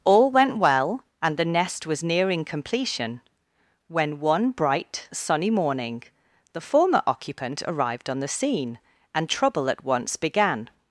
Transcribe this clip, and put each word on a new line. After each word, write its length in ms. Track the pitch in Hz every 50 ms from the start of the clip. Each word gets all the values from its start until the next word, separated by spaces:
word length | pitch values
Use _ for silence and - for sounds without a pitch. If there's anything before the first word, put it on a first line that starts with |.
| _
All 280 | 190 196 214 254 269
went 260 | 254 262 269 262 240
well 460 | 220 190 151 135 131 131 160 220 262 _ _ _ _
and 160 | 160 165 151
the 80 | 156 165
nest 400 | 170 170 170 180 180 - - -
was 180 | 160 156 143 165
nearing 400 | 170 170 175 185 190 185 165 156
completion, 760 | - - 151 143 - - 247 269 - - - 120 113 120 123 _ _ _ _ _ _ _ _ _ _ _ _ _
when 320 | _ 165 165 156 151 147 143
one 300 | 147 156 156 185 226 262
bright 580 | 254 - 160 139 139 139 - _ - - - - -
sunny 380 | - - - 170 151 175 214
morning, 520 | 226 208 170 143 135 131 120 117 117 117 - - _ _ _ _ _ _ _ _ _
the 80 | 165
former 420 | - - - 294 349 370 311 208 -
occupant 560 | - 127 _ - - 131 - 135 123 143 - -
arrived 420 | - 170 147 131 120 117 120 - -
on 100 | 131 135
the 80 | 139
scene 520 | 135 - - 262 294 262 170 131 117 117 - _ _ _ _ _ _ -
and 160 | 160 160 156
trouble 400 | - - 269 269 - 160 135 131
at 140 | - - -
once 340 | 131 131 123 120 - -
began. 540 | - - 156 - 208 208 190 143 110 113 - _ _ _ _